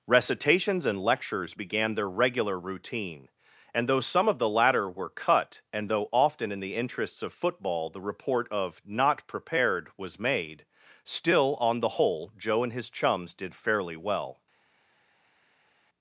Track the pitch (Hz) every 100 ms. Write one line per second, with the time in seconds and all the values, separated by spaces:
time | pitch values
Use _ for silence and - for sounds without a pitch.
0 | - 123 - 123 147 180 208 185 135 98
1 | 101 131 - 101 85 - 95 107 110 107
2 | 101 92 127 120 104 92 90 92 - 120
3 | 95 73 67 _ _ - _ 117 120 135
4 | 123 175 214 143 113 107 123 123 98 90
5 | 87 - - 143 - - _ 107 104 107
6 | 104 120 147 - 110 98 95 98 123 -
7 | 104 - 98 - 175 175 95 85 80 95
8 | 98 98 - 123 117 104 92 - 104 110
9 | 135 143 - - - 160 120 90 78 -
10 | 92 82 120 123 80 78 _ _ - -
11 | - - 165 170 135 147 117 117 113 -
12 | 127 82 90 95 110 110 120 120 - -
13 | 143 98 87 - 92 - 117 107 90 80
14 | 95 95 67 - _ _ _ _ _ _
15 | _ _ _ _ _ _ _ _ _ _